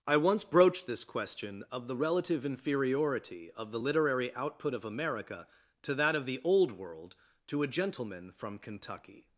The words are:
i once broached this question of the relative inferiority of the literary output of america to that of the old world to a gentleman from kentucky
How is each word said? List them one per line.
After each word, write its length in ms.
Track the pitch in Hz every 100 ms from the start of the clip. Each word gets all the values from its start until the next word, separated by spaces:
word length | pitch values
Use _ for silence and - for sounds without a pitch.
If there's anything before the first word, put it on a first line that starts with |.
| -
i 100 | 151
once 260 | 165 208
broached 440 | - 175 185 180 -
this 160 | 117
question 600 | - 120 101 - 104 98 -
of 160 | 127 120
the 80 |
relative 480 | 123 156 180 170 160
inferiority 1080 | 139 127 147 139 131 135 151 123 - 87 85
of 160 | - 110
the 80 | 113
literary 560 | 127 151 151 127 123
output 400 | 123 147 - 151
of 120 | 120
america 640 | 107 110 156 113 - 92 - _ _ _
to 100 | -
that 200 | 139 151
of 100 | 156
the 160 | 131 127
old 260 | 165 196 170
world 460 | 92 92 80 87 - _ _ -
to 160 | 147
a 40 | 143
gentleman 640 | 127 196 - 110 90 92
from 280 | - 107 104
kentucky 680 | - 104 - 95 - 101 _